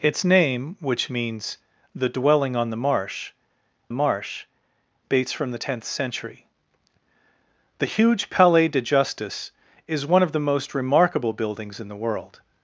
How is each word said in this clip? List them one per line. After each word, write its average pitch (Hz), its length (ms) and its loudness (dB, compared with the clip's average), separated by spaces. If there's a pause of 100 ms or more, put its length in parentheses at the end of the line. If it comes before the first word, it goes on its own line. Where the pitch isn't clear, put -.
Its 151 240 -2
name, 156 540 2
which 131 320 -2
means 117 480 -6 (340)
"the 127 160 -2
dwelling 135 460 2
on 117 160 0
the 113 40 -4
marsh 117 580 -4 (580)
marsh," 120 560 -4 (640)
dates 131 200 2
from 131 200 -4
the 120 80 -6
tenth 117 280 -6
century. - 640 -8 (1300)
The 143 80 0
huge 220 420 2
Palais 170 380 6
de 143 120 0
Justice 123 720 -2 (360)
is 147 180 -4
one 180 160 6
of 165 120 0
the 156 60 0
most 143 360 -2
remarkable 135 580 2
buildings 107 460 -4
in 104 80 -10
the 104 80 -12
world. 104 460 -6 (220)